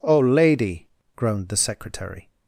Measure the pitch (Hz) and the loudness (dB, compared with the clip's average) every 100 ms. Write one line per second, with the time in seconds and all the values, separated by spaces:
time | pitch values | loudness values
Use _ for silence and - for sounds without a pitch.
0 | - 151 127 143 160 143 107 82 _ _ | 4 4 4 4 4 2 -2 -6 _ _
1 | _ - 117 104 92 101 - 107 - - | _ -4 -4 -4 -6 -4 -4 -6 -14 -12
2 | 92 95 _ _ | -12 -14 _ _